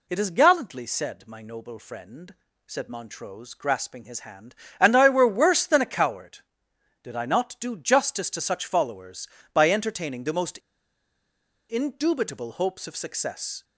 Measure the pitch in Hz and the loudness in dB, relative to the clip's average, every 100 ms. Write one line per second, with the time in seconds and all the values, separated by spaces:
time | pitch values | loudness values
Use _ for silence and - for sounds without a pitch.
0 | _ 180 202 170 320 359 233 127 117 - | _ -4 -2 4 6 6 -2 -10 -8 -6
1 | 139 95 - 110 110 113 117 110 - 110 | -6 -8 -16 -16 -12 -12 -12 -16 -12 -14
2 | 92 131 175 - _ _ _ - 117 120 | -14 -16 -18 -20 _ _ _ -10 -8 -10
3 | 113 - 110 98 123 - 143 131 - 127 | -12 -14 -14 -14 -16 -6 0 0 -2 -12
4 | 107 120 117 98 113 - - - 202 247 | -14 -14 -14 -18 -20 -20 -20 4 6 8
5 | 269 262 247 196 330 339 - 277 247 - | 6 6 4 6 4 4 2 2 2 0
6 | 147 98 90 - _ _ _ _ _ _ | 0 0 -16 -20 _ _ _ _ _ _
7 | 123 117 120 196 247 - 247 208 - 254 | -10 -8 0 0 -2 -8 -8 -6 4 4
8 | - - 175 170 - 180 - 175 131 98 | 4 -6 -8 -8 -6 -6 0 0 0 -4
9 | 92 92 - - _ 160 156 208 214 208 | -14 -16 -18 -20 _ 4 4 4 -2 -6
10 | 156 123 127 160 175 - _ _ _ _ | -8 -6 -4 -2 -4 -8 _ _ _ _
11 | _ _ _ _ _ _ _ 226 285 - | _ _ _ _ _ _ _ -4 -4 -2
12 | 311 285 208 127 117 - 185 185 - - | -2 0 -4 -6 -10 -2 -2 -2 -12 -10
13 | 170 - 131 - - - _ | -8 -6 -8 -8 -12 -12 _